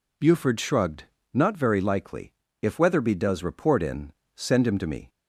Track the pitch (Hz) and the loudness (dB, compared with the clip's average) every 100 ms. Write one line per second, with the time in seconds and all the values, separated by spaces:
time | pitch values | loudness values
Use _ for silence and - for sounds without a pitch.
0 | _ _ 147 170 135 113 - 135 90 73 | _ _ 2 4 2 -2 -2 0 0 -4
1 | - _ _ 117 180 190 127 101 101 98 | -20 _ _ 0 0 0 0 2 0 -2
2 | - - 50 _ _ _ 104 - 175 175 | -4 -14 -14 _ _ _ -6 2 2 2
3 | 117 92 101 90 85 - 156 127 80 67 | 0 0 -2 -2 -6 -4 0 0 -2 -6
4 | 71 _ _ - - 127 120 101 87 64 | -12 _ _ -14 0 0 2 0 -4 -6
5 | - _ | -12 _